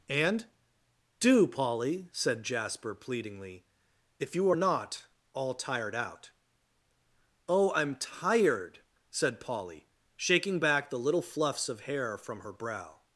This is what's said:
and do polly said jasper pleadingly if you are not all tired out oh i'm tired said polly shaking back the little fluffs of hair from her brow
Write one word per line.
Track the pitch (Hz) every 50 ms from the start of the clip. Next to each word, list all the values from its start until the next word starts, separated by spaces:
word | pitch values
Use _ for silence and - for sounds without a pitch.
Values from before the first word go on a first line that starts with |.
| _ -
and | 139 143 156 180 214 226 - _ _ _ _ _ _ _ _ _ _ _ _ _ _ _
do | - 247 262 240 180
polly | 131 - 135 135 120 120 113 120 135 170 190 180 175
said | - - - 151 120 113 107
jasper | 110 123 117 110 101 - - - 113 101
pleadingly | - - - 127 120 107 107 101 98 98 95 92 90 _ _ _ _ _ _ _ _ _ _ _ _
if | 135 - -
you | 170 196 190
are | 175
not | 165 175 185 160 123 104 - - - - _ _ _ _ _
all | _ 135 135 131 127
tired | - - - 131 120 110 104 104
out | 117 117 92 80 - - - _ _ _ _ _ _ _ _ _ _ _ _ _ _ _ _ _ _ _ _ _ _ _ -
oh | 175 196 196 196 -
i'm | 156 151 143 135
tired | - - - - - 160 185 226 233 208 156 123 101 90 82 - - _ _ _ _ _ _
said | - - 160 135 117 107
polly | - - 123 107 95 87 82 76 _ _ _ _ _ _ _
shaking | - - - 180 175 180 202 190 170
back | 156 151 147 143 139 -
the | 139 120
little | 120 143 165 175
fluffs | - - - 151 156 143 131 - - -
of | 123 107
hair | - - 143 139 127 113 104
from | 98 - - 113 101
her | 92 104
brow | 95 _ 113 117 110 98 87 78 76 _ _ _ _